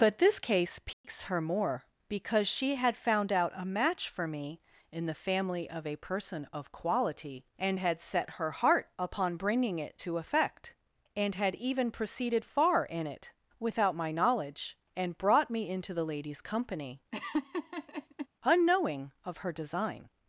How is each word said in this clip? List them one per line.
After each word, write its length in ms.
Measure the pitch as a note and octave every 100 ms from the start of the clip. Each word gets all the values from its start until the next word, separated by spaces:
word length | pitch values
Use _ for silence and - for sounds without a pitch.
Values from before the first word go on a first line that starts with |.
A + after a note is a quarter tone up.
But 160 | G#3+ G#3
this 220 | F#4+ G#4
case 400 | - F#3+ F3 -
piques 460 | - - - - -
her 120 | F3+
more, 440 | D#3+ F#3+ F3+ B2+ _ _ _
because 380 | G3+ - A3 G3+
she 260 | - C4+
had 240 | C4+ B3 A#3
found 340 | - G#3+ G3+
out 200 | F#3+ F3
a 140 | F#3 F3+
match 420 | G3 C#4 F4+ -
for 180 | - E3
me 320 | D3+ C#3+ E3 _ _ _
in 140 | E3
the 160 | E3 D3+
family 480 | - F#3+ F#3+ F3 E3
of 160 | E3
a 160 | D3+ D3+
person 460 | - F#3+ - E3 C#3+
of 200 | D3+ -
quality, 760 | - E3+ G#3+ G#3+ D3 D3 C3 _ _
and 200 | F#3+ F#3+
had 220 | F3+ E3
set 380 | - F3+ - -
her 160 | D#3+
heart 380 | D3+ B3 E4+ - -
upon 380 | F3+ - F#3
bringing 420 | E3+ G3 A#3+ A#3+ E3+
it 200 | D3 -
to 220 | F3+ E3
effect, 560 | - D4+ - - - _ _ _ _ -
and 180 | G#3
had 200 | F3+ G3+
even 360 | - B3+ C4 A#3+
proceeded 540 | - G#3+ - B3 A3+
far 400 | - - E4 C#4
in 220 | C#3+ E3 D#3
it, 260 | C3 - _ _ _
without 360 | A3+ A#3 G3
my 160 | E3 D#3+
knowledge, 680 | D#3+ G3 A#3+ C#3+ D3 - - _
and 220 | - F3+ E3+
brought 320 | F#3+ B3+ C#4+
me 180 | A3+ F3+
into 280 | F#3 F3
the 100 | E3+
lady's 380 | D#3+ D3 D3 D3
company, 580 | - G#3+ B3 E3+ C#3 C3 _ - - D4+ - F4+ - F4 - D#4 _ - C#4 _
unknowing 680 | A#3+ F4 E4+ F#4+ B3+ C#3 C#3 _
of 140 | - E3+
her 140 | F#3
design. 580 | D#3+ D3+ F3 G#3 A2+ - _